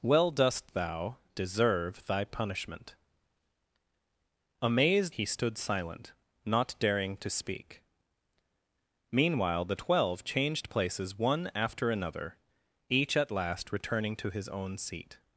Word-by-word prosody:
Well 155 +8 +6
dost 130 -4 +2
thou 90 +6 -3 0.2
deserve 95 -2 +1
thy 100 0 +1
punishment." 100 -2 -6 1.7
Amazed 155 +10 +5
he 110 -6 -2
stood 115 +1 -1
silent, 95 -7 -4 0.3
not 115 +4 +1
daring 100 -3 +2
to - - -6
speak. - - -5 1.3
Meanwhile 120 - +3
the 100 - -2
twelve 100 - +1
changed 145 +3 0
places 95 +2 -2
one 140 +9 +1
after 115 +2 0
another, 90 -8 -4 0.5
each 135 +4 +3
at 145 -5 +3
last 90 -2 -3
returning 110 +1 -2
to 105 - -4
his 100 0 -6
own 95 0 -6
seat. - - -8
110 Hz, 115 wpm, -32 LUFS, 95-130 Hz, 1.7 s, Well